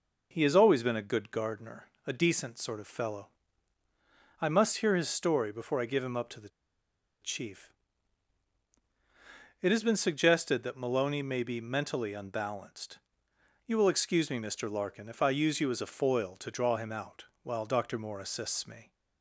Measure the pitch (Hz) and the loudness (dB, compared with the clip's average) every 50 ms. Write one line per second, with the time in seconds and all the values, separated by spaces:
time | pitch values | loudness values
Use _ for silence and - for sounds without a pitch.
0 | _ _ _ _ _ _ - 170 151 143 143 185 220 220 165 123 113 123 117 110 | _ _ _ _ _ _ 0 2 2 6 8 8 10 10 8 6 4 0 -2 -2
1 | 104 101 123 110 101 - - 113 110 110 110 - 113 113 113 - - _ _ _ | -2 0 -2 -2 -2 -2 -6 -4 -4 -4 -6 -8 -12 -16 -16 -16 -18 _ _ _
2 | _ - 131 120 170 170 160 - - 123 117 - - - 113 104 101 - - - | _ -8 -2 2 2 2 2 0 -4 -8 -8 -8 -6 -6 -6 -8 -8 -10 -6 -4
3 | 120 110 107 101 101 _ _ _ _ _ _ _ _ _ _ _ _ _ _ _ | -4 -4 -4 -8 -12 _ _ _ _ _ _ _ _ _ _ _ _ _ _ _
4 | _ _ _ _ _ _ _ _ 165 156 156 190 220 208 - - - 214 196 180 | _ _ _ _ _ _ _ _ -2 2 4 4 4 4 2 0 2 2 2 2
5 | 156 - - - - 175 160 135 113 104 104 113 110 - 151 131 120 113 135 135 | 0 -2 -4 0 2 2 2 2 0 -2 -6 -10 -6 -2 -2 -2 -2 0 -2 -2
6 | 127 127 123 123 117 - - 117 104 101 _ _ _ _ _ _ _ _ _ _ | -2 -2 -4 -4 -6 -6 -12 -18 -18 -20 _ _ _ _ _ _ _ _ _ _
7 | _ _ _ _ _ - - - 131 104 95 - - - _ _ _ _ _ _ | _ _ _ _ _ -8 -6 -6 -8 -10 -10 -16 -20 -20 _ _ _ _ _ _
8 | _ _ _ _ _ _ _ _ _ _ _ _ _ _ _ _ _ _ _ _ | _ _ _ _ _ _ _ _ _ _ _ _ _ _ _ _ _ _ _ _
9 | _ _ _ _ - - - - - - _ _ - 180 214 226 214 226 220 - | _ _ _ _ -20 -20 -20 -20 -20 -20 _ _ 2 2 2 4 2 2 2 2
10 | - 196 156 135 - 165 170 165 - - 147 113 113 123 - 131 123 123 123 131 | 2 0 0 4 6 6 6 6 4 0 0 0 0 -6 -8 -4 -4 0 2 2
11 | 135 143 147 147 139 135 131 127 120 123 120 117 113 117 127 139 143 - - 131 | 2 2 0 -4 -4 -2 -2 -2 -2 -2 -4 -6 -4 -4 -4 -4 -2 -2 -4 -4
12 | 117 104 101 104 98 98 95 107 104 104 104 98 92 - _ - - - - - | -4 -4 -4 -8 -10 -6 -6 -4 -4 -4 -6 -10 -14 -16 _ -14 -14 -14 -16 -20
13 | _ _ _ _ _ _ _ _ _ _ _ _ _ - 226 220 208 190 175 - | _ _ _ _ _ _ _ _ _ _ _ _ _ -4 2 4 4 4 4 4
14 | - - 180 165 156 - 135 120 110 104 - - - 107 104 104 101 98 - - | 0 2 2 2 2 2 -4 -4 -4 -6 -6 -6 -4 -4 -2 -2 -4 -4 -6 -12
15 | 104 110 113 - 147 139 135 143 151 156 143 - 156 135 120 110 107 - - - | -16 -16 -2 2 2 2 4 2 2 0 2 0 0 0 0 -2 -6 -8 -4 -2
16 | 147 135 131 120 104 90 92 - - - - - 123 123 117 110 113 110 110 110 | 0 2 2 2 0 -2 -8 -12 -12 -10 -4 0 0 0 0 0 -2 -6 -6 -8
17 | 98 - - - - _ _ _ _ - 120 113 110 110 131 120 113 - - 113 | -8 -10 -16 -20 -20 _ _ _ _ -6 -4 -4 -2 0 0 0 0 0 -6 -8
18 | 110 110 104 98 95 - - - 110 - - - - 110 113 113 113 _ _ _ | -6 -8 -10 -8 -8 -8 -8 -6 -6 -4 -4 -6 -6 -8 -14 -20 -20 _ _ _
19 | _ _ _ _ | _ _ _ _